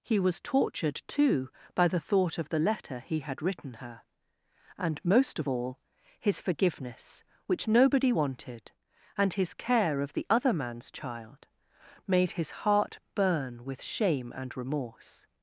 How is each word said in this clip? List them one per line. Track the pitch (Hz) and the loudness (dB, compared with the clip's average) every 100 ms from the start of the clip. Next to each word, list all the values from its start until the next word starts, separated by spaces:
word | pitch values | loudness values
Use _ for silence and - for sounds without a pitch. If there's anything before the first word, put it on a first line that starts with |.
He | - 214 | 0 2
was | 185 175 | 2 0
tortured | - 269 - - 156 - - | 0 2 2 0 -2 -4 -4
too | - 294 147 131 - - | 2 2 2 -2 -12 -8
by | - 175 | 2 2
the | 175 | 2
thought | - 196 180 - | 2 2 2 -2
of | 156 | -4
the | 156 | 0
letter | 175 214 - 123 | 0 -2 -6 -10
he | - 160 | -4 -4
had | 143 135 | -4 -4
written | 160 185 139 | -4 -4 -10
her; | 117 123 117 _ _ _ _ _ _ _ - | -12 -14 -14 _ _ _ _ _ _ _ -6
and | 160 156 | -4 -2
most | 170 214 269 - | 4 4 4 -2
of | 143 | -2
all, | 127 123 131 _ _ _ _ | -2 -4 -8 _ _ _ _
his | 214 190 | -2 0
forgiveness, | - 156 180 - 127 120 - - _ _ - | -2 2 0 0 -10 -10 -16 -18 _ _ -4
which | 180 - | -2 4
nobody | 226 262 269 262 | 6 6 6 2
wanted, | 214 143 131 - 117 - _ _ _ _ - | 2 0 -4 -10 -12 -14 _ _ _ _ -2
and | 196 | 0
his | 196 180 | 0 -4
care | - - 247 180 139 | -4 0 2 2 0
of | 143 | -2
the | - - | -4 0
other | 240 262 | 2 2
man's | 175 123 120 - | 0 -2 -6 -12
child | - 135 117 113 127 - _ _ _ - - - | -10 -8 -8 -12 -18 -20 _ _ _ -20 -16 0
made | 185 180 | 2 2
his | - 160 - | 0 -4 -2
heart | 208 208 - - _ | 2 2 2 -6 _
burn | - 190 160 131 120 | 0 2 2 -2 -8
with | 123 131 | -8 -8
shame | - - 208 143 120 | -6 0 2 0 -4
and | 120 127 127 | -8 -8 -6
remorse. | 123 147 120 - - - _ _ | -2 -2 -4 -10 -20 -20 _ _